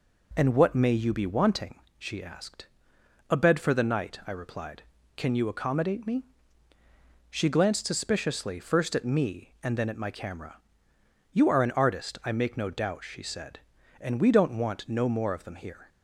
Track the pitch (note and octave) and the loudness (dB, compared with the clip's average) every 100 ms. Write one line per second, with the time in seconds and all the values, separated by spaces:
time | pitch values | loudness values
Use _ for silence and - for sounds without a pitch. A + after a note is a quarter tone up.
0 | _ _ _ - C#3 B2 E3 B2+ B2+ A#2 | _ _ _ 2 4 6 6 6 4 2
1 | A2+ A2 F#2+ G#2+ G#3 F#3+ E2 - _ _ | 0 0 0 2 2 2 -8 -14 _ _
2 | - G2+ F2+ D#2+ - - - _ _ _ | -12 -10 -12 -14 -16 -18 -20 _ _ _
3 | _ _ _ D3+ E3+ D#3+ - B2+ A#2 A2+ | _ _ _ 4 4 4 2 2 2 0
4 | F2+ - - F#2 F2 F#2 D#2+ D2+ - _ | -4 -10 -10 -10 -10 -12 -12 -14 -20 _
5 | _ - C3+ A#2+ A2+ - C3 C#3+ F3 G3+ | _ -6 -2 0 -2 -2 -2 -2 -2 -4
6 | A3 B3+ - _ _ _ _ _ _ _ | -4 -6 -8 _ _ _ _ _ _ _
7 | - _ _ - D#3+ D3+ G3 G#3+ - E3+ | -20 _ _ 0 2 4 4 2 -2 -4
8 | - G#3+ D#3 - G#2 F2 - E3 D#3+ C#3+ | 0 0 0 -4 -6 -8 0 0 2 -2
9 | A#2+ D3 B2+ F2+ - _ C3 A#2 A2 A2 | 0 0 0 -4 -16 _ -4 -2 -2 -4
10 | G#2 - G2+ F2 D#2 - _ _ _ _ | -8 -6 -10 -10 -14 -18 _ _ _ _
11 | _ _ _ G3 D4+ C#3+ B2 C3+ C3+ F2+ | _ _ _ 2 4 4 2 4 2 2
12 | - - B2 A2+ B2 - G2+ F2+ G#2+ E2+ | -10 -8 -4 -2 -2 -2 -4 -4 -6 -6
13 | - - - - D#2+ - _ _ _ _ | -12 -12 -12 -12 -14 -18 _ _ _ _
14 | C3 A#2+ G#3+ A3 D#3 A#2 A#2 G2 - A2+ | -6 2 6 6 4 0 -2 -4 -4 0
15 | B2 A2+ A2 F2 - F2 G2 D#2+ - _ | 0 0 -2 -4 -8 -14 -14 -14 -20 _